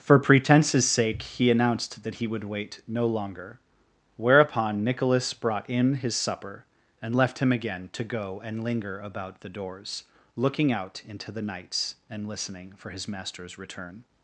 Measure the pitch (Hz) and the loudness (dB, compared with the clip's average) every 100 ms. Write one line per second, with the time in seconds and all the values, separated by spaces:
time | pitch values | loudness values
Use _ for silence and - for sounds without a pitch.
0 | - 139 - 139 135 147 143 139 - - | 8 8 10 6 8 6 8 2 2 2
1 | 113 113 - - 123 117 120 113 - - | 0 -2 -10 2 4 6 4 2 -4 -8
2 | 113 - 113 110 101 104 104 - - 113 | -10 -6 -4 -4 -6 -8 -8 -14 -8 -2
3 | 117 110 101 90 90 - _ _ _ _ | 0 0 -4 -10 -14 -18 _ _ _ _
4 | _ - 113 139 147 120 110 104 113 127 | _ -2 6 6 6 2 -2 0 0 0
5 | 131 127 123 - 117 104 - 123 127 139 | 2 2 0 -4 -4 -4 -2 2 2 2
6 | 117 - - 90 98 107 _ _ _ _ | -2 -4 -4 -6 -10 -16 _ _ _ _
7 | 113 123 127 - 131 120 110 92 92 - | -2 2 2 2 0 2 -2 -6 -8 -8
8 | 107 117 98 98 110 110 113 117 101 98 | -6 -6 -6 -8 -8 -6 -4 -4 -4 -10
9 | 101 98 95 95 104 95 95 95 104 - | -10 -10 -10 -12 -14 -10 -10 -10 -12 -14
10 | - _ _ - 135 139 151 110 95 - | -16 _ _ -2 -2 2 0 0 -6 -14
11 | - 104 - 107 104 90 90 - - - | -14 -14 -10 -8 -8 -8 -8 -6 -6 -10
12 | _ 107 104 104 - 92 95 95 104 92 | _ -10 -8 -8 -10 -12 -16 -16 -14 -10
13 | 104 98 92 - 87 - 95 - 90 101 | -10 -8 -10 -12 -14 -14 -14 -12 -12 -14
14 | 123 _ | _ _